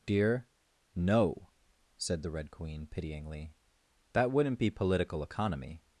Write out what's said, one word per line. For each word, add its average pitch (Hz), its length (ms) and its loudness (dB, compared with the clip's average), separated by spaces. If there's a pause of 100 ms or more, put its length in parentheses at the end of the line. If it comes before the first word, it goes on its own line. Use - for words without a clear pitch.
"Dear, 107 400 2 (480)
no," 95 560 2 (440)
said 82 280 -4
the 80 80 -4
Red 76 180 -6
Queen 78 380 -10
pityingly,' 78 640 -8 (600)
that 123 180 2
wouldn't 139 260 2
be 110 140 2
Political 90 500 0
Economy. 78 640 -6 (160)